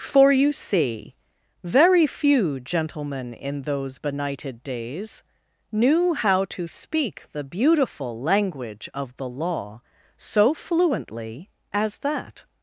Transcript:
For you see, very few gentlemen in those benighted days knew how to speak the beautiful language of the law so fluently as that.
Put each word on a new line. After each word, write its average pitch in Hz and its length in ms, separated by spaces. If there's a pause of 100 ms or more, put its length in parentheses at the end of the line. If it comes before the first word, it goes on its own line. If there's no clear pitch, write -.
For 277 320
you 277 180
see, 143 640 (480)
very 320 420
few 233 540
gentlemen 143 760
in 143 280
those 135 360
benighted 139 680
days 135 600 (480)
knew 302 440
how 190 300
to 175 220
speak - 680
the 147 100
beautiful 175 760
language 147 760
of 131 220
the 131 120
law 123 540 (340)
so 226 380
fluently 151 960 (220)
as 208 260
that. 277 460 (180)